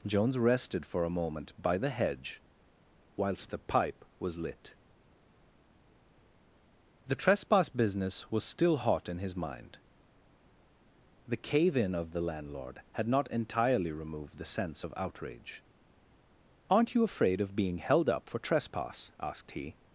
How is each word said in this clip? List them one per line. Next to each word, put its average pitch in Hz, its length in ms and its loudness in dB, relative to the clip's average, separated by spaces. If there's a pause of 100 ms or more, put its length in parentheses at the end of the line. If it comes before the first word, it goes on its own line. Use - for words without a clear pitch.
Jones 104 320 2
rested 117 480 2
for 87 180 0
a 85 120 0
moment 78 420 -4
by 90 200 2
the 123 120 0
hedge 82 520 -2 (720)
whilst 98 360 -2
the 85 60 -6
pipe - 480 -2 (140)
was 87 180 -4
lit. - 380 -8 (2250)
The 131 80 0
trespass 196 540 4
business 98 600 0
was 110 120 2
still 170 340 2
hot 110 320 2
in 87 100 -4
his 92 160 -4
mind. 69 440 -8 (1500)
The 117 100 0
cave 156 400 2
in 95 180 2
of 82 160 -2
the 85 100 -2
Landlord 73 640 -6 (100)
had 110 140 -2
not 135 240 0
entirely 117 640 0
removed 76 460 -8
the 82 60 -6
sense 85 380 -4
of 82 160 -8
outrage. 64 680 -10 (1080)
"Aren't 226 240 4
you 233 80 6
afraid 95 380 2
of 98 140 -2
being 92 220 0
held 147 320 2
up 73 200 -2
for 120 100 -6
trespass?" - 840 -2
asked - 300 -8
he. 73 260 -10 (180)